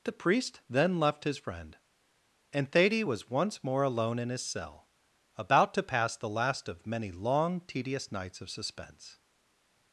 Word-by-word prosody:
The 235 - -3
priest 245 +7 0
then 165 +8 +3
left 150 -1 +2
his 145 -2 -1
friend, 85 - -11 0.8
and 140 -1 -1
Thady 210 +6 +6
was - - -3
once 210 +1 -1
more 135 +1 +1
alone 120 -3 0
in 120 0 -4
his 125 0 -4
cell, - - -7 0.5
about 200 +1 +5
to 195 - +2
pass 115 -10 0
the 115 -1 -6
last 125 +5 -1
of 85 +3 -10
many 110 -2 -4
long, 140 - 0
tedious 135 -6 -5
nights 95 -3 -8
of - - -12
suspense. - - -9
135 Hz, 165 wpm, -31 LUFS, 115-175 Hz, 0.8 s, Thady